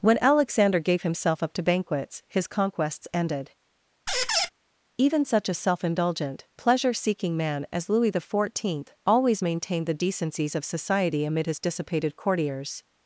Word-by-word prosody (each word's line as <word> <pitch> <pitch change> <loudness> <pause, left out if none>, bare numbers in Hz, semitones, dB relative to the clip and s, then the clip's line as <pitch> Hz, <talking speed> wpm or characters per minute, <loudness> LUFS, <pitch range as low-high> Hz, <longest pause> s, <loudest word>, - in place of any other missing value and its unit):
When 225 +2 +6
Alexander 245 -9 +5
gave 180 +2 +1
himself 165 -2 0
up 160 - -3
to 180 - -3
banquets, 175 -5 -1
his 190 -2 -1
conquests 180 -7 -2
ended. 165 -6 -2 1.5
Even 290 +2 +4
such 220 -7 +1
a 185 - 0
self 180 0 +1
indulgent, 170 -5 -2
pleasure 250 +1 +3
seeking 205 -6 -1
man 150 -3 -2
as 175 +1 -3
Louis 225 +1 +3
the 180 -3 -1
Fourteenth. 205 -6 -3
always 225 -1 +4
maintained 170 -1 -2
the 165 - 0
decencies 160 -3 -2
of 155 -3 -3
society 165 -2 0
amid 155 +1 -1
his 160 -2 -2
dissipated 165 -3 -3
courtiers. 145 -7 -2
175 Hz, 145 wpm, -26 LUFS, 160-205 Hz, 1.5 s, When